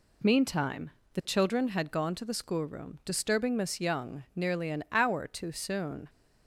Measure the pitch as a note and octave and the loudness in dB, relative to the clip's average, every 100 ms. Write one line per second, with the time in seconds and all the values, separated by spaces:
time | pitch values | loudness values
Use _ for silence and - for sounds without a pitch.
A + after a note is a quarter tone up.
0 | _ _ G#3 B3+ C4 E3+ C#3 C3 D#3 _ | _ _ 6 6 6 2 0 -4 -10 _
1 | _ - - G3+ F#3+ A#3+ B3+ F#3+ D3+ D#3+ | _ -6 0 2 4 2 0 0 0 0
2 | D#3 F3 A#3 A3+ - E3+ D3+ - - D3+ | -2 -4 -4 -6 -2 -2 -2 -8 -12 -10
3 | - F3+ - G#3+ B3 A#3+ F#3 - E3+ D3+ | -4 -2 2 2 2 0 0 -2 0 0
4 | B2 C#3+ - - F3+ F3 E3 D3+ - A3 | -4 -10 -8 -2 0 0 -2 -4 0 2
5 | B3 E3+ - - E3+ - - G3 D#3+ C#3 | 4 2 -4 -8 -8 -6 -4 -2 -2 -6
6 | - _ _ _ | -12 _ _ _